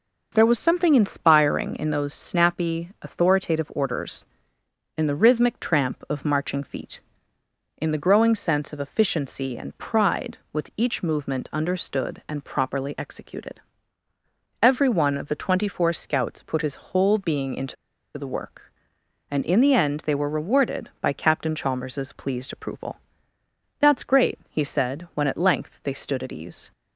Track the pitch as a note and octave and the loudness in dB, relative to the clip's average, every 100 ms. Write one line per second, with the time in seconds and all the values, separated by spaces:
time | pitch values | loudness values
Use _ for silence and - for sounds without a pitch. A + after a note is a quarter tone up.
0 | _ _ _ - A3+ A#3+ - F4 E4+ C#4 | _ _ _ 2 4 4 2 2 4 4
1 | G3+ - - D#3 D3 D3+ - - D#3 D3+ | 4 2 6 6 6 0 -4 -4 -2 -2
2 | C#3+ - - F3 F3 - E3+ E3 E3+ - | -4 -8 -4 2 2 2 -4 -4 -6 -14
3 | D3 - F3 F#3+ - D#3+ D3+ - C3+ D#2 | -18 0 2 2 0 -2 -2 -4 -4 -4
4 | F2 - - _ _ _ _ _ _ - | -6 -10 -14 _ _ _ _ _ _ -2
5 | D#3 C#3+ A3 A#3 A#3+ - - D3+ C3 - | -2 4 4 6 2 0 0 0 0 -4
6 | - C#3+ D3+ C#3+ - C#3 - - - - | -6 -4 0 0 0 -6 -6 -10 -10 -16
7 | _ _ _ _ _ _ _ _ D#3+ D3+ | _ _ _ _ _ _ _ _ -4 -2
8 | F3 G#3 A3+ A3 - D3 D3 C#3+ C#3+ - | 2 4 4 2 0 -2 -2 -8 -4 0
9 | G#3+ D#3 C#3 - C3+ B2 - - - A3 | 0 0 -4 -6 -6 -4 -10 -12 -2 2
10 | G3 C#2 - - _ D#3 - - A#3+ - | 2 0 -6 -12 _ -6 -6 -4 -2 -2
11 | E3 D3+ C#3+ C3 - D3+ D#3+ F3+ - C#3 | -2 -2 -2 -4 -4 -4 -2 -4 -4 -4
12 | B2 D3+ - D3+ - - C3 C#3 C#3 - | -4 -8 -8 -8 -4 -4 -2 -2 -6 -8
13 | D3+ - - - - - _ _ _ _ | -10 -12 -12 -12 -10 -14 _ _ _ _
14 | _ _ _ _ _ _ B3 B3+ C#4 F#3+ | _ _ _ _ _ _ 4 4 2 4
15 | C#3+ C#3 D3 D3+ - F#3 G#3 - E3+ E3+ | 2 0 -4 -4 0 0 0 0 -2 -2
16 | - C3+ A2+ - - D#3 D3+ - - F#3 | -2 -2 -2 -6 -6 -2 -2 -6 -4 0
17 | G3 G#3 F3+ D3 C3+ - C3+ - _ _ | 2 2 0 -2 -2 -4 -6 -10 _ _
18 | _ C#3 C3+ B2 - - - _ _ _ | _ -10 -6 -6 -8 -16 -20 _ _ _
19 | _ _ _ C#3+ - G3 C#4+ B3+ D3 D3 | _ _ _ -4 0 2 4 4 2 -2
20 | - C#3+ D3 D3+ E3 C4+ B3 D2+ - _ | -2 -2 -2 -2 0 0 0 -4 -8 _
21 | D3 C#3+ D#3+ D#3+ D#3+ D#3 C#3 B2+ C3 - | -4 2 2 4 -2 -2 -2 -4 -6 -6
22 | C3+ - C#3 B2+ C3 - - - - - | -8 -6 -6 -4 -6 -8 -10 -8 -10 -12
23 | _ _ _ _ _ _ _ _ D4 C#4+ | _ _ _ _ _ _ _ _ 2 2
24 | - C4+ F#3+ - _ - C#3+ - B2 D3 | 2 2 2 -2 _ -2 -2 -2 -2 -4
25 | E3+ - D3 - F3+ D3 - _ C#3+ C3+ | -8 -2 -2 2 0 0 -4 _ -8 -8
26 | - C3 C3 C3 E3 - - _ _ | -4 -4 -4 -10 -12 -14 -20 _ _